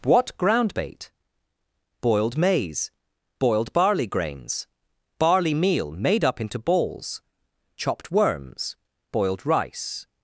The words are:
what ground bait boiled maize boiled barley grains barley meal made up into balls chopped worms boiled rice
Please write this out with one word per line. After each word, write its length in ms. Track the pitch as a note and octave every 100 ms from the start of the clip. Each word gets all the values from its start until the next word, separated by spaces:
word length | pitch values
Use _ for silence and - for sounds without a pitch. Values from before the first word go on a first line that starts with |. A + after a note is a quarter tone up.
what 320 | B2 G3+ B3+ -
ground 360 | F3+ A#3 A3+
bait 380 | - D2 - - _ _ _ _ _ _ _ _ _
boiled 380 | A#2+ G#2+ A2+ C3
maize 520 | F3+ F3 F2+ D2+ - _ _ _ _ _
boiled 360 | B2+ A2 A2+
barley 320 | E3+ F#3+ F#3+ A2
grains 600 | F#2+ D#2+ C#2 A#1+ - - _ _ _ _ _
barley 360 | D#3+ F#3 E3+
meal 380 | D3 F#3 D3 D2+
made 320 | D#2+ B2 G#3+
up 160 | C3+ -
into 180 | A2 A2+
balls 640 | D#3+ F3+ G2+ - - - _ _ _ _ _ -
chopped 340 | - - -
worms 680 | F#3+ F#3 D#2 C2+ - - - _ _ _
boiled 340 | A2+ F#2+ F#2+ C#3+
rice 600 | D3+ C#2 - - - - _